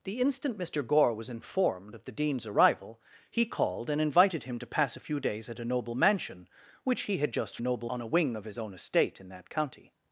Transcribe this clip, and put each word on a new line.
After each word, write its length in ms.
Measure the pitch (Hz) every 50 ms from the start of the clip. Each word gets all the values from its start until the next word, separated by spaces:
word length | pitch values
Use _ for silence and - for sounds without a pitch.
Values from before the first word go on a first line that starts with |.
| _
The 160 | 190 208 254
instant 380 | 247 277 254 - - 277 214
Mister 240 | 208 180 - - 151
Gore 320 | 127 117 147 151 143 123 113
was 160 | 104 113 120
informed 640 | 120 117 - - - 190 190 143 95 90 95 104
of 120 | 107 110 _
the 80 | -
Dean's 340 | 113 127 151 151 139 123 -
arrival, 540 | 110 101 139 180 170 107 - 98 104 117 _ _ - - - _ _
he 160 | - 233 233
called 460 | 233 - - 131 95 90 101 120 147
and 100 | 147 151
invited 440 | 156 151 135 175 190 196 175 151 -
him 120 | 131 120 117
to 80 | 123
pass 280 | - - - 147 127 -
a 60 | -
few 180 | - - 151 143
days 300 | 123 120 104 110 110 -
at 100 | 113 113
a 60 | 117
noble 320 | 117 127 127 110 120 117
mansion 500 | 123 156 196 208 185 - - 101 90 90 _ _ - - - - _ _
which 180 | 254 247 -
he 140 | - - 202
had 160 | 143 147 131
just 260 | 113 131 113 101 - -
noble 320 | 120 123 127 110 120 117
on 120 | 127 123
a 60 | 117
wing 300 | 113 135 175 170 131 117
of 80 | 110 98
his 140 | 110 98 117
own 160 | 110 107 95
estate 440 | 92 - - - 170 151 95 - -
in 100 | 95 92
that 200 | 92 92 - -
county. 460 | - 156 151 135 - - - - _ _ _ _